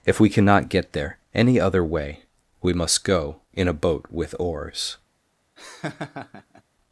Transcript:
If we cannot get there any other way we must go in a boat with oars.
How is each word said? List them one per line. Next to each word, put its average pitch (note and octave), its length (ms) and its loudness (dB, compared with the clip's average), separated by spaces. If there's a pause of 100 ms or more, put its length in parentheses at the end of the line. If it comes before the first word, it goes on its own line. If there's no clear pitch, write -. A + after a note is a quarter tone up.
If - 160 2
we G#2+ 100 6
cannot G2+ 400 4
get F#2 240 -2
there - 260 -6 (140)
any A#2+ 260 4
other F2+ 260 2
way D2+ 360 -6 (400)
we F2+ 120 2
must E2+ 300 0
go D#2 340 0 (160)
in F#2 140 0
a F2 60 0
boat D#2 360 -2
with D#2 300 -6
oars. D2+ 580 -6 (1900)